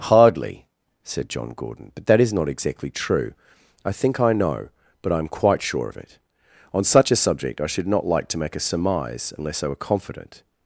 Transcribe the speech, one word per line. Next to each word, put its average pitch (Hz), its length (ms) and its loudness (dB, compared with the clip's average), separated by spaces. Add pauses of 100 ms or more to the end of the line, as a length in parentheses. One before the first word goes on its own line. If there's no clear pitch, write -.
"Hardly," 82 640 4 (380)
said - 260 -8
John 58 260 -10
Gordon. 55 380 -12
"But - 140 -8
that 110 120 6
is 117 140 4
not 80 160 0
exactly 71 400 -6
true. 67 440 -2 (520)
I 98 60 -2
think 131 280 0
I 117 140 4
know, 78 360 -2 (320)
but 92 100 -2
I 82 80 0
am 80 80 -4
quite 98 340 2
sure 58 280 -4
of 50 80 -14
it. - 200 -20 (560)
On 98 100 0
such - 280 6
a - 40 4
subject 69 460 -2
I 76 60 -2
should 87 200 -4
not 101 180 0
like 85 240 0
to - 80 -6
make 78 180 -6
a 78 40 -6
surmise 82 760 -4
unless 76 260 -6
I 76 40 -4
were 69 80 -4
confident." - 680 -8 (220)